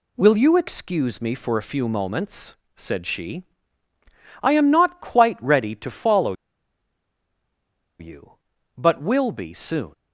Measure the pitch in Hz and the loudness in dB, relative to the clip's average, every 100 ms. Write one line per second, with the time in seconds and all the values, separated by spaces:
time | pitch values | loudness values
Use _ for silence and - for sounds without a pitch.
0 | _ - 208 214 285 349 - - - 175 | _ 4 4 6 4 4 0 -12 -6 -2
1 | 127 - 113 131 - 113 - 139 120 110 | -2 -2 -6 -4 -2 -4 -2 -4 -2 -2
2 | 95 117 208 - - _ _ _ - 98 | -2 -4 -6 -10 -14 _ _ _ -6 -6
3 | 87 - 87 147 - _ _ _ _ _ | -6 -8 -8 -12 -14 _ _ _ _ _
4 | _ _ - - 262 302 285 311 359 - | _ _ -20 -4 2 4 4 4 2 -2
5 | - 240 233 - 123 143 107 110 127 - | 0 4 4 2 2 2 2 -8 -12 -4
6 | 226 202 120 92 _ _ _ _ _ _ | 0 2 0 -6 _ _ _ _ _ _
7 | _ _ _ _ _ _ _ _ _ _ | _ _ _ _ _ _ _ _ _ _
8 | 82 73 - _ _ _ _ - 156 156 | -18 -18 -20 _ _ _ _ -2 0 0
9 | 151 269 254 113 85 85 - 160 85 _ | -2 -2 -2 -6 -12 -12 -6 -6 -6 _
10 | _ | _